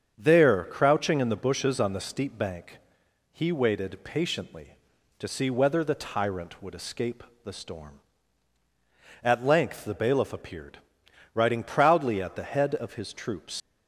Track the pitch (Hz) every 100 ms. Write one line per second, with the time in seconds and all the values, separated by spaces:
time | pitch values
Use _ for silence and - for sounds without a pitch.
0 | _ _ 110 170 147 95 87 - 139 120
1 | - 151 120 104 127 135 135 127 104 95
2 | - - 135 110 104 87 - - _ _
3 | _ _ _ - 165 160 120 101 95 -
4 | - 147 170 - 87 87 71 _ _ _
5 | _ _ 104 - 135 123 139 165 156 143
6 | - - 101 92 87 - 95 87 - -
7 | 120 117 - _ 101 - - 85 73 73
8 | _ _ _ _ _ _ _ _ _ _
9 | - - 120 117 127 160 123 - - 104
10 | 113 135 110 92 - 85 71 - _ _
11 | _ _ - 113 117 117 110 - 147 170
12 | 131 101 87 - 90 143 143 143 113 -
13 | 101 - - 95 - - _ _